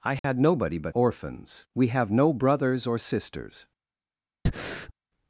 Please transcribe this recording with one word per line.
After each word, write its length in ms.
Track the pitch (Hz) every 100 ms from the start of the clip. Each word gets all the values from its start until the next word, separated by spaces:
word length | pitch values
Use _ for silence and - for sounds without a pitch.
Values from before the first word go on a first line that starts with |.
I 120 | -
had 240 | 135 139 127
nobody 400 | 147 170 85 82
but 160 | 80
orphans; 720 | 120 120 - 73 60 - - -
we 120 | - 123
have 240 | 127 110
no 240 | 113 151
brothers 520 | 127 131 143 135 127 117
or 120 | 117
sisters. 680 | - 110 - 76 53 - - _ _ _ _ _ _ _ - - - - - _ _ _